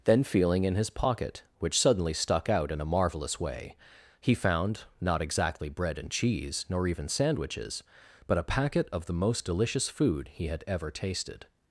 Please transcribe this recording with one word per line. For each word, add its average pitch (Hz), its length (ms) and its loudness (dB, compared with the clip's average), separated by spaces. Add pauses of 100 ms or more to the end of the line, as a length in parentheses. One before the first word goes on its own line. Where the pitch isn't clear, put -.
Then 120 180 6
feeling 92 400 4
in 95 120 0
his 107 140 0
pocket, - 540 -2 (160)
which 82 200 0
suddenly 90 340 4
stuck - 360 0
out 80 220 2
in 76 100 -2
a 76 40 -4
marvelous 82 540 0
way, 62 360 -6 (440)
he 123 160 4
found, 95 480 0 (160)
not 85 220 0
exactly 80 460 -2
bread 76 300 -4
and - 140 -10
cheese, 76 580 -2
nor 90 180 0
even 85 220 -2
sandwiches, - 760 -2 (440)
but 92 100 2
a 85 60 0
packet 143 480 0
of 85 160 -4
the 87 60 -2
most 98 320 0
delicious 104 440 0
food 85 420 2
he 85 160 -6
had 80 200 -6
ever 80 240 -4
tasted. - 560 -6 (220)